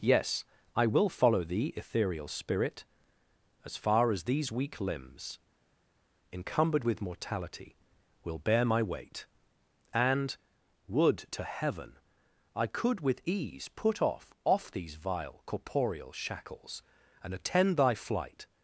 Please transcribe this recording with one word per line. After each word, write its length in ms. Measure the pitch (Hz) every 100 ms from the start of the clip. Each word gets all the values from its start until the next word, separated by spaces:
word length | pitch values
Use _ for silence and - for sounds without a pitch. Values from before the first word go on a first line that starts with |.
Yes, 440 | 113 123 - - - _ _
I 120 | - 117
will 220 | 135 208
follow 340 | - 123 107
thee, 300 | 82 92 143 -
ethereal 500 | - 117 98 82 73
spirit, 580 | - - 95 135 - - _ _ _ _ _ _ _
as 140 | - -
far 340 | 107 110 120
as 120 | 98
these 280 | 120 143 139
weak 300 | 113 139 -
limbs, 560 | 98 76 65 - - - _ _ _ _ _ _ _ _ _
encumbered 540 | 92 90 - 160 151
with 160 | 117 98
mortality, 760 | 95 85 - 101 85 - 76 _ _ _ _ _
will 160 | 82 80
bear 260 | 107 113
my 160 | 123 113
weight; 460 | 104 73 - - - _ _ _ _ _ _
and, 440 | 117 123 139 139 - _ _ _ _ -
would 380 | 113 160 104 -
to 120 | -
Heaven! 560 | - - 151 90 58 - _ _ _ _ _
I 120 | 107 113
could, 340 | - 240 208
with 200 | 147 - -
ease, 400 | 202 113 67 -
put 340 | - 220 214
off 320 | 135 60 - _
off 260 | 143 202 -
these 240 | 101 82
vile 480 | 76 95 90 71 - -
corporeal 640 | 104 - 143 120 80 65
shackles, 720 | - - - - - - - _ _ _ _
and 100 | 95
attend 420 | 92 - 180 190 156
thy 200 | 131 113
flight." 500 | - 101 69 - - _